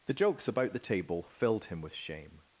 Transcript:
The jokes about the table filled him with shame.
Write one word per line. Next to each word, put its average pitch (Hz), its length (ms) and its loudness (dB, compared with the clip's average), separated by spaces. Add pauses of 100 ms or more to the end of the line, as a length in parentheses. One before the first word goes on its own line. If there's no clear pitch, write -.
The 131 80 2
jokes - 320 2
about 123 260 2
the 123 60 -4
table 87 420 0
filled 110 440 0
him 85 140 -8
with 78 140 -10
shame. 76 480 -10 (180)